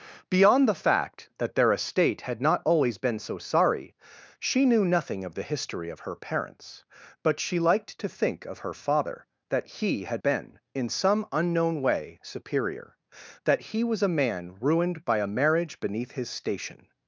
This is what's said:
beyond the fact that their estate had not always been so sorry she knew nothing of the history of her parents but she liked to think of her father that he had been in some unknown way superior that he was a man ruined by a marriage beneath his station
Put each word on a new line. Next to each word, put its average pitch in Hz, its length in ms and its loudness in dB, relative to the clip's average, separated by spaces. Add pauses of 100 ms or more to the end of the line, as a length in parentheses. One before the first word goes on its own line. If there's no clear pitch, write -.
(300)
beyond 208 360 6
the 202 140 0
fact 92 560 0
that 117 160 -2
their 123 180 6
estate 123 500 0
had 117 200 -6
not 151 240 2
always 147 320 2
been 113 220 -2
so 104 180 -6
sorry 117 560 0 (460)
she - 260 2
knew 233 180 4
nothing 165 400 0
of 87 120 -8
the 98 100 -4
history 92 460 -6
of 80 80 -12
her 90 160 -8
parents - 680 -8 (380)
but 151 180 0
she 180 200 -2
liked 170 400 0
to 185 100 -6
think - 380 -4
of 92 180 -10
her 90 80 -4
father - 540 -2 (220)
that 131 180 -2
he 131 380 -2
had 85 180 -6
been 110 420 -2 (140)
in 123 160 -2
some 202 420 0
unknown 165 520 0
way 85 400 0
superior 101 760 -4 (480)
that 143 160 2
he 226 240 -2
was 226 160 -2
a 196 80 2
man 98 500 -2
ruined 165 460 0
by 110 140 0
a 104 80 0
marriage 151 540 0
beneath 110 320 -4
his 127 180 -6
station - 580 -8 (200)